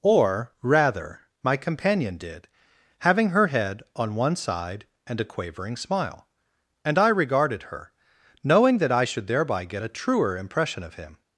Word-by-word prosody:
Or, 120 - +3
rather, 145 +1 +2 0.2
my 130 +2 +2
companion 160 - -1
did, 85 -2 -14 0.5
having 195 +6 +4
her 210 +3 +5
head 110 -3 -3
on 110 -3 -4
one 130 +9 +1
side, 90 - -6 0.2
and 120 -2 -4
a - - -4
quavering 95 +5 -9
smile; 190 +7 -4 0.6
and 150 +2 0
I 210 +4 +7
regarded 145 - +1
her, - - -13 0.5
knowing 235 - +6
that 130 - +1
I 125 +1 +3
should 120 -4 -6
thereby 115 - -1
get 100 +4 -8
a 115 - -6
truer 115 - -1
impression 95 - -3
of 85 +1 -15
him. 75 -1 -16
125 Hz, 160 wpm, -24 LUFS, -, 0.6 s, I